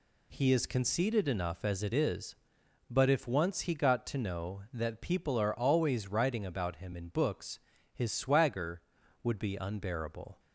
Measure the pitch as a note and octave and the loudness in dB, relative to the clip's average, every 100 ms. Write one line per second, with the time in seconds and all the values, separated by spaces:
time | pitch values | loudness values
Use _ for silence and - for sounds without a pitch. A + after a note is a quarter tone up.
0 | _ _ _ - C3+ B2+ - B2+ B2 - | _ _ _ 0 4 4 2 -2 0 0
1 | G3 A3 D3+ A2 F2 E2+ G#2+ F#2+ G2+ B2 | 2 2 0 0 -2 -2 -2 0 0 2
2 | C#3+ F2+ - - _ _ _ _ _ B2 | 2 -2 -8 -16 _ _ _ _ _ 2
3 | C3 C3+ - C3 F3+ - - D#3 C#3 B2 | 4 2 2 2 2 -2 -4 0 2 2
4 | - C#3 G#2 F2 E2+ G2 G2+ A#2+ A2+ A2 | 0 -4 -2 -2 -4 -6 -10 -4 -4 -4
5 | - F3 D3+ B2 G#2+ - B2+ E3 D#3+ A#2+ | -2 -2 0 2 0 2 2 4 2 0
6 | G2 G#2 C3 A#2+ F#2+ F2 F2+ F2+ F#2 F2 | 0 0 0 0 -4 -2 -4 -4 -8 -8
7 | E2+ - B2+ F#2+ - - _ _ _ - | -4 0 0 -2 -10 -14 _ _ _ -4
8 | A#2 - - D3 D#3 G2 E2+ E2+ _ _ | -4 -2 2 4 4 0 -6 -8 _ _
9 | _ _ A#2 G#2+ G#2 G2 F#2+ G#2 F#2+ E2+ | _ _ -4 -2 -4 -4 -4 -4 -4 -4
10 | D#2 F2 F2 - _ | -4 -8 -14 -16 _